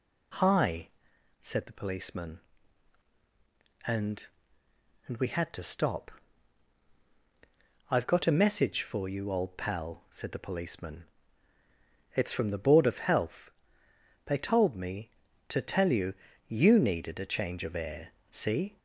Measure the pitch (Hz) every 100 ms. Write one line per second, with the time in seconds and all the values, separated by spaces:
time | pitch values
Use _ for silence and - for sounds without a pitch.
0 | _ _ _ - 190 196 110 82 - _
1 | _ _ _ _ - 110 - - 98 92
2 | - 90 82 85 _ _ _ _ _ _
3 | _ _ _ _ _ _ _ _ - 113
4 | 104 104 - _ _ _ _ _ _ _
5 | - 117 127 - 165 - - - 143 90
6 | - - _ _ _ _ _ _ _ _
7 | _ _ _ _ - _ _ _ _ 123
8 | - 175 170 151 202 - 117 - - 107
9 | 95 98 101 92 92 - - 90 80 82
10 | _ - 98 - - 87 85 - 80 80
11 | 82 _ _ _ _ _ _ _ _ _
12 | _ - 123 - 110 98 135 156 131 -
13 | - 147 82 - - _ _ _ _ _
14 | _ _ - 143 - 233 196 101 90 95
15 | 110 _ _ _ _ - - - 196 117
16 | 92 - - _ _ 110 175 233 120 85
17 | 82 80 98 - 90 90 82 85 80 78
18 | 80 _ _ - - 117 196 _